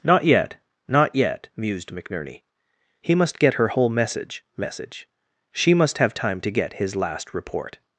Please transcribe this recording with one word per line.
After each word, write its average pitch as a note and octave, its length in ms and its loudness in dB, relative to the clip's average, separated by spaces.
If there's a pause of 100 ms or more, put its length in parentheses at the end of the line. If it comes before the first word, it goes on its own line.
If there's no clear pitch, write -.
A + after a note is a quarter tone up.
"Not F3 220 4
yet, B2 300 2 (320)
not C#3+ 280 2
yet," A2 400 0
mused G#2 360 -6
McNerney. E2+ 500 -10 (600)
"He E3+ 120 0
must F3 240 2
get C#3+ 160 4
her A2+ 140 2
whole B2 220 2
message - 540 -4 (140)
message. - 500 -10 (440)
She - 220 2
must E3 240 2
have A#2 160 2
time F#2+ 280 -4
to G#2 100 -4
get G2+ 280 -4
his G2 160 -2
last F2+ 380 -4
report." E2 460 -8 (200)